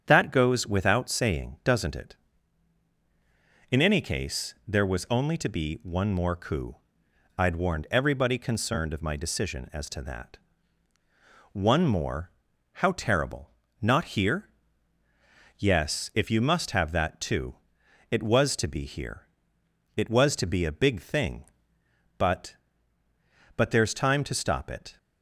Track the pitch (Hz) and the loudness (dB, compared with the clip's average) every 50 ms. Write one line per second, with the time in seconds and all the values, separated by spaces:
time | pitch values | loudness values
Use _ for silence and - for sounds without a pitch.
0 | _ - 143 170 190 151 - 135 123 123 127 117 - - 101 98 92 98 101 123 | _ 6 6 6 6 4 4 4 4 4 4 0 -2 0 0 2 4 4 4 4
1 | 127 - - - 127 113 85 69 64 62 71 _ _ 127 127 104 98 82 69 62 | 2 -2 -4 -2 0 0 0 -2 -4 -8 -12 _ _ 0 2 2 0 -4 -6 -6
2 | - - - _ _ _ _ _ _ _ _ _ _ _ _ _ _ _ _ _ | -12 -14 -20 _ _ _ _ _ _ _ _ _ _ _ _ _ _ _ _ _
3 | _ _ _ _ _ _ _ _ _ _ _ _ _ _ 127 127 156 202 214 160 | _ _ _ _ _ _ _ _ _ _ _ _ _ _ 2 4 4 4 4 2
4 | - - - 65 67 - - - - - - _ _ - 101 104 101 95 92 90 | 0 -2 -4 -4 -4 -4 -6 -6 -8 -8 -14 _ _ 0 2 2 2 4 0 -2
5 | - - 120 120 139 151 170 160 - 123 95 87 78 76 80 - - 92 85 90 | 0 0 0 0 0 0 -2 -2 -4 -4 -4 -2 -4 -4 -4 -6 -8 -4 -2 0
6 | 98 107 98 90 87 87 87 85 - - 82 71 64 58 60 _ _ _ _ _ | 0 0 0 0 0 0 -2 -4 -6 -6 -4 -4 -4 -8 -12 _ _ _ _ _
7 | _ _ _ _ _ _ _ - 92 90 85 82 90 90 82 78 78 - - 123 | _ _ _ _ _ _ _ 0 0 0 2 0 -2 -2 -2 -2 -4 0 0 0
8 | 135 147 143 131 131 120 127 123 - - 117 107 - - 113 92 80 78 78 78 | 2 0 0 0 0 0 0 -2 -2 -4 -4 -2 -2 -4 -2 -2 -2 -4 -6 -4
9 | 82 78 73 73 - - - - 110 - - 65 64 - - 76 71 - - 76 | -4 -4 -4 -4 -6 -6 -4 -4 -4 -4 -6 -10 -10 -10 -10 -10 -10 -10 -10 -12
10 | 67 69 64 58 62 _ - _ _ _ _ _ _ _ _ _ _ _ _ _ | -10 -10 -10 -12 -14 _ -20 _ _ _ _ _ _ _ _ _ _ _ _ _
11 | _ _ _ _ _ _ - - _ _ _ 101 95 107 127 165 185 147 104 87 | _ _ _ _ _ _ -20 -20 _ _ _ 0 4 4 4 4 4 2 2 2
12 | 73 64 64 76 87 - _ _ _ _ _ _ _ _ _ - - 190 185 - | 0 -2 -4 -6 -8 -10 _ _ _ _ _ _ _ _ _ 0 0 0 0 -2
13 | - 123 104 82 69 62 57 62 69 _ _ _ _ _ _ _ - 104 127 143 | 0 0 0 0 0 -4 -8 -14 -16 _ _ _ _ _ _ _ 2 2 2 2
14 | - - - 107 95 101 147 196 - _ _ _ _ _ _ _ _ _ _ _ | 0 -2 -2 0 2 2 0 -2 -6 _ _ _ _ _ _ _ _ _ _ _
15 | _ _ _ _ _ _ _ _ - _ _ _ 101 101 92 80 76 76 - - | _ _ _ _ _ _ _ _ -20 _ _ _ 2 2 4 4 2 0 -4 -6
16 | - - _ 113 98 - 113 110 117 135 175 170 - - - 98 85 78 85 82 | -8 -4 _ -2 0 2 0 0 2 2 0 0 -2 -2 0 0 0 0 0 -2
17 | 78 80 - _ - - 117 82 64 64 - _ _ _ _ _ _ _ _ _ | -2 -2 -4 _ -6 -4 -4 -4 -4 -6 -12 _ _ _ _ _ _ _ _ _
18 | _ _ 120 110 - 107 110 127 147 135 - - - 82 71 76 71 69 - - | _ _ -4 -2 2 2 4 4 4 2 -2 -4 -4 -4 -4 -8 -8 -8 -10 -10
19 | 65 57 52 - _ _ _ _ _ _ _ _ _ _ _ _ _ _ _ - | -10 -10 -12 -14 _ _ _ _ _ _ _ _ _ _ _ _ _ _ _ -4
20 | 107 - 110 120 139 147 - - - 87 98 92 85 78 80 - 131 143 120 95 | -2 2 4 4 4 4 2 -2 -2 -2 0 0 0 -2 0 2 0 0 0 -2
21 | - - - 151 123 76 62 58 - - _ _ _ _ _ _ _ _ _ _ | -8 -4 -2 -2 -2 -2 -6 -10 -16 -20 _ _ _ _ _ _ _ _ _ _
22 | _ _ _ _ 101 90 90 - - - - _ _ _ _ _ _ _ _ _ | _ _ _ _ 2 2 2 0 -4 -20 -20 _ _ _ _ _ _ _ _ _
23 | _ _ _ _ _ _ _ _ _ _ _ - 117 - - 117 110 107 - - | _ _ _ _ _ _ _ _ _ _ _ -2 0 2 4 2 2 2 0 -2
24 | - 135 135 147 139 - - - - - 78 64 - - 62 - _ - - _ | 0 0 2 0 0 -2 -4 -4 -2 -2 -2 -2 -4 -10 -12 -12 _ -18 -20 _
25 | _ _ _ _ | _ _ _ _